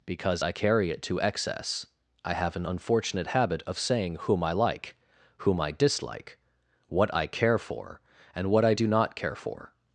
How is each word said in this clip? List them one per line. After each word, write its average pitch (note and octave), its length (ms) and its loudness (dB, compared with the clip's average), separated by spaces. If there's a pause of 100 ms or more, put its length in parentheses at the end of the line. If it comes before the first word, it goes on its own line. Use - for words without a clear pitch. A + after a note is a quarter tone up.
"Because F2+ 380 -2
I D#2+ 100 0
carry G#2 400 2
it C2+ 120 -6
to F2+ 180 -2
excess. - 680 -4 (360)
I F2 100 -4
have F2 220 -2
an F2 100 -4
unfortunate F#2 640 -2
habit G2 380 0
of F#2 120 -6
saying F#2 440 -2
whom F2+ 220 2
I E2 80 0
like, F#2 440 -2 (420)
whom F#2 220 2
I D2 120 -2
dislike, - 680 -2 (500)
what F#2+ 260 2
I D#2 140 0
care A#2 300 2
for, G1+ 420 -8 (340)
and F#2+ 160 -2
what A2 160 6
I A2 80 6
do A2 160 2
not G#2+ 280 2
care - 200 -4
for." - 360 -10 (220)